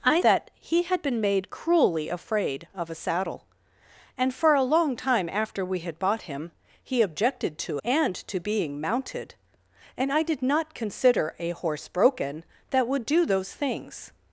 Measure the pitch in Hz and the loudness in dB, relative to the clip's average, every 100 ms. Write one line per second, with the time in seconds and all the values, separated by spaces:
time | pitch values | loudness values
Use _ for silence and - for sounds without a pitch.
0 | 262 320 254 190 - _ - 339 349 359 | 2 4 4 2 0 _ 0 0 2 -2
1 | 294 240 202 196 190 - - 349 226 160 | 0 0 2 0 -2 -8 2 4 4 2
2 | 151 175 - 214 175 135 - 190 165 165 | -4 -6 -2 -2 0 -4 -8 -8 -8 -6
3 | - 170 185 131 _ _ _ _ _ - | -2 -2 -2 -8 _ _ _ _ _ -20
4 | - - 262 - 320 294 254 311 311 247 | -20 -2 -2 2 4 4 4 2 2 -2
5 | 269 233 170 202 220 - 185 185 165 156 | 0 0 0 -4 -4 -4 -4 -4 -4 -2
6 | 190 220 - 139 170 _ _ _ - 254 | 0 0 -4 -8 -8 _ _ _ -4 2
7 | 202 151 233 - 185 156 - 147 - 294 | 2 2 -2 0 -6 -4 -6 -4 0 2
8 | 269 180 - 180 202 214 156 143 156 240 | 0 -2 -6 -6 -2 -2 -2 -4 -2 -2
9 | 262 127 - - _ _ _ _ - - | -4 -10 -10 -16 _ _ _ _ -20 -4
10 | 269 294 320 302 254 294 311 - 214 - | 0 0 0 0 2 0 -2 -6 -6 2
11 | 254 202 156 - 170 165 165 151 - 175 | 4 4 -2 -4 -6 -2 -4 -4 -4 2
12 | 220 - 143 151 - _ _ 262 240 269 | 2 2 -6 -6 -14 _ _ 0 0 -2
13 | 220 320 294 190 190 - 277 170 127 - | 0 0 2 0 -2 -6 -4 -4 -8 -16
14 | - _ _ | -18 _ _